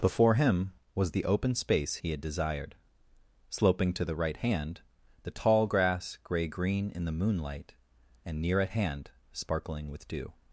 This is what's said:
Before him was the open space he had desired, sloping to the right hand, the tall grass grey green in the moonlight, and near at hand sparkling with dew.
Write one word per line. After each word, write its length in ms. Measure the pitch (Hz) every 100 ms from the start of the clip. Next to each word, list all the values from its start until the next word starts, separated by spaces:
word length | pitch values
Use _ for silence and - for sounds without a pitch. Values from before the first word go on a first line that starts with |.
Before 320 | 95 - 113
him 400 | 113 147 90 95 - _
was 160 | - 90
the 140 | 95
open 280 | - 101 131
space 440 | 123 - 90 71
he 160 | - 85
had 100 | 76
desired, 560 | 78 80 78 73 73 - _ _ _ - _ _ _
sloping 440 | - 101 90 92
to 120 | 90
the 100 | 80
right 220 | 78 82 76
hand, 420 | 120 90 76 87 _ _ _ -
the 80 | -
tall 360 | - 113 110 107
grass 500 | 101 92 90 - -
grey 240 | - 87 82
green 420 | - 90 98 101
in 120 | 90
the 80 | 82
moonlight, 640 | 80 104 95 71 71 - _ _ _ _ _
and 160 | 87 78
near 200 | 85 92
at 80 | 95
hand 420 | 113 92 71 67 _ _
sparkling 560 | - - 80 - 76 73
with 180 | 71 -
dew. 240 | 78 - - _